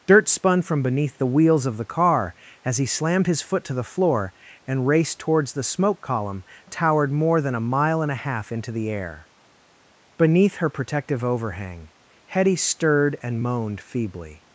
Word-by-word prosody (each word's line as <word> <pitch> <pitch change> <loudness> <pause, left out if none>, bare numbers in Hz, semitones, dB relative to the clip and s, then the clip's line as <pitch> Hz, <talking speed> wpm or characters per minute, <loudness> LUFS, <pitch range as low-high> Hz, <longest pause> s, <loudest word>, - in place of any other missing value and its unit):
Dirt 205 +3 +8
spun 180 -1 +3
from 155 -3 -1
beneath 135 +2 -1
the 135 - +1
wheels 155 +1 +4
of 115 -5 -4
the 115 - -6
car 160 - +2 0.3
as 130 -1 0
he 135 -1 0
slammed 175 +8 +1
his 170 -5 +1
foot 190 -2 -3
to 140 - -6
the 125 -1 -3
floor 120 - 0 0.3
and 130 -1 -2
raced 155 +1 +2
towards 160 -5 0
the 140 - -5
smoke 190 - 0
column 100 -7 -5 0.2
towered 155 -4 +1
more 160 +2 +2
than 135 -4 -2
a - - -3
mile 145 +7 +1
and 150 -2 -1
a 130 - -6
half 120 -6 -5
into 115 +1 -6
the 110 -1 -5
air. 85 -7 -8 0.9
Beneath 175 +4 +5
her 160 -3 -1
protective 140 -2 -4
overhang, 100 -9 -5 0.4
Hetty 190 0 +2
stirred 150 -2 +2
and 120 -1 -4
moaned 115 -4 -3
feebly. 90 -10 -8
135 Hz, 175 wpm, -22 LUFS, 115-160 Hz, 0.9 s, Dirt